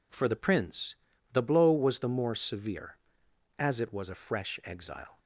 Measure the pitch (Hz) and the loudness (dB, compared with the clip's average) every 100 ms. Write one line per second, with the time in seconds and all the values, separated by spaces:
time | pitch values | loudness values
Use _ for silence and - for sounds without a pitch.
0 | _ - 127 110 - 180 - - - - | _ -2 0 2 2 2 2 -8 -10 -12
1 | _ _ _ 127 117 160 165 156 135 120 | _ _ _ -2 4 6 6 6 2 0
2 | 123 127 120 110 - 104 107 87 - - | -2 -2 -2 -2 -4 -4 -6 -6 -10 -20
3 | _ _ _ _ _ - 143 117 117 101 | _ _ _ _ _ -4 -2 -2 -4 -6
4 | 92 90 - 110 95 - - 90 - - | -8 -12 -6 -4 -4 -10 -12 -12 -12 -14
5 | - _ | -14 _